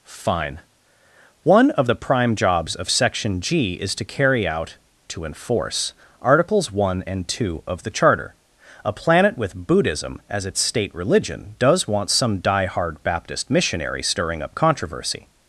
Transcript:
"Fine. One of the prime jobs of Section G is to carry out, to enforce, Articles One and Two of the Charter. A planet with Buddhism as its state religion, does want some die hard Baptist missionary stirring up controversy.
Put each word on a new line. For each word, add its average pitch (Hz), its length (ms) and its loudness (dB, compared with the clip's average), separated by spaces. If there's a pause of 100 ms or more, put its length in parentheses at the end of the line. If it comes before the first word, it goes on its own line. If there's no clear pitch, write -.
"Fine. 80 560 -4 (840)
One 226 280 8
of 131 160 2
the 113 80 2
prime 123 400 2
jobs 87 400 2
of 90 140 -6
Section 110 500 0
G 110 340 0
is 98 220 -4
to - 80 -8
carry 131 420 0
out, 82 300 -4 (320)
to - 160 -10
enforce, 78 720 -4 (260)
Articles 160 500 2
One 95 380 0
and 95 180 -4
Two 87 400 -4
of 90 180 -6
the 110 60 -6
Charter. - 460 2 (480)
A 110 80 0
planet 180 460 2
with 101 180 -4
Buddhism 87 720 0
as 98 180 -6
its 92 140 -6
state - 340 -2
religion, 101 640 -2
does 156 300 4
want 104 220 -2
some 107 300 0
die 98 260 2
hard 87 380 -4
Baptist 82 460 -4
missionary 76 520 -2
stirring 82 400 -2
up 71 120 -10
controversy. - 760 -4 (200)